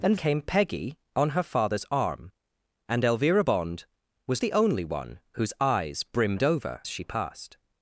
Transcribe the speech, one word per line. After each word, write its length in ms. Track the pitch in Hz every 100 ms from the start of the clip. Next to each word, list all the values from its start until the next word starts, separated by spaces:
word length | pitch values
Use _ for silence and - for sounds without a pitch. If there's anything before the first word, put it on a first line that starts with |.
And 140 | 196
came 280 | 208 156 147
Peggy 560 | - 190 202 76 101 151 _ -
on 140 | 147
her 120 | 151
father's 440 | 175 127 107 104 -
arm, 420 | 143 101 62 76 _ _ _ _ _ -
and 160 | 120
Elvira 400 | 117 117 147 196
Bond 440 | 147 98 85 85 - _ _ _ -
was 160 | 127
the 140 | 233
only 320 | 214 220 110
one 340 | 82 76 62 60 _
whose 200 | - 110 -
eyes 440 | 139 113 80 71
brimmed 380 | - 120 107 98
over 400 | 139 165 - 62 -
she 160 | -
passed. 540 | - - 90 - - - _ _